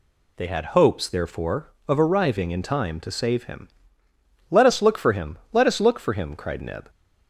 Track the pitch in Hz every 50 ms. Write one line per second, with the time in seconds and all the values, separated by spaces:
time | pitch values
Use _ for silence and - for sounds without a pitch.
0 | _ _ _ _ _ _ _ - 87 85 85 80 80 - - 180 170 117 95 -
1 | - - - 90 85 - - - 82 82 98 147 156 - _ _ _ - 143 139
2 | 160 156 185 202 190 147 110 - 90 85 85 92 92 - 139 143 113 82 80 -
3 | - 104 - - - 120 120 120 - - - - - _ _ _ _ _ _ _
4 | _ _ _ _ _ _ _ _ _ _ 165 202 254 254 - - 202 220 220 -
5 | - 131 101 101 80 76 - - - _ - 226 254 254 - - 202 233 240 -
6 | - - 107 101 85 73 71 - - - 73 71 - 57 50 52 - - _ _
7 | _ _ _ _ _